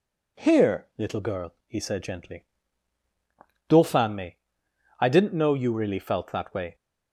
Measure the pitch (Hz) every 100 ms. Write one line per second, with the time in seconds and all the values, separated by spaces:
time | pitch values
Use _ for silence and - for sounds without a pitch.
0 | _ _ _ - 302 320 147 95 - -
1 | 104 110 110 95 85 _ _ 107 - 101
2 | 87 90 - 87 _ _ _ _ _ _
3 | _ _ _ _ - _ _ 160 165 143
4 | 113 101 87 _ _ _ _ _ _ _
5 | 127 151 208 170 151 143 123 110 107 95
6 | - 98 - 95 - 98 87 _ _ _
7 | _